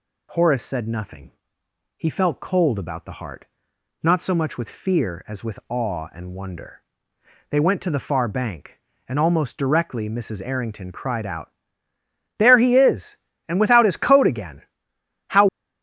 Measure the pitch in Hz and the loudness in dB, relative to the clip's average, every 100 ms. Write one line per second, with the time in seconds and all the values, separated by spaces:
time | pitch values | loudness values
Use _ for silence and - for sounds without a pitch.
0 | _ _ _ - 170 135 - 131 110 113 | _ _ _ 0 2 2 -2 -4 -4 -6
1 | 104 69 67 _ _ _ _ _ _ _ | -6 -14 -20 _ _ _ _ _ _ _
2 | 165 - 185 139 - 185 165 104 85 85 | -4 0 -2 -2 -2 2 2 0 -4 -8
3 | - 92 78 67 - _ _ _ _ _ | -10 -12 -12 -12 -18 _ _ _ _ _
4 | 160 180 - 175 156 - 117 - - 180 | 0 0 0 0 -2 -4 -8 -6 -2 0
5 | 104 85 - 107 113 - _ 123 113 87 | 0 -4 -10 -8 -8 -10 _ -4 -4 -4
6 | 78 80 90 92 95 87 - - _ _ | -8 -12 -10 -8 -8 -10 -12 -20 _ _
7 | _ _ _ _ _ 147 160 196 185 143 | _ _ _ _ _ 0 2 0 -2 -4
8 | - 139 120 123 123 82 - _ _ _ | -2 -2 0 -2 -4 -8 -14 _ _ _
9 | - 135 165 170 143 - 135 156 165 120 | -6 -2 2 2 -2 -2 0 0 0 -6
10 | 107 117 113 104 98 131 117 - 92 - | -4 -6 -6 -6 -4 -4 -6 -8 -12 -8
11 | 135 120 104 82 - _ _ _ _ _ | -6 -4 -4 -8 -10 _ _ _ _ _
12 | _ _ _ - 226 247 247 247 269 110 | _ _ _ 2 6 6 6 6 4 2
13 | - - _ _ - 180 208 240 220 - | -6 -14 _ _ -4 0 4 6 4 0
14 | - 277 214 113 85 69 _ _ _ _ | 4 6 6 0 -10 -14 _ _ _ _
15 | _ _ _ 196 208 _ _ _ | _ _ _ 4 4 _ _ _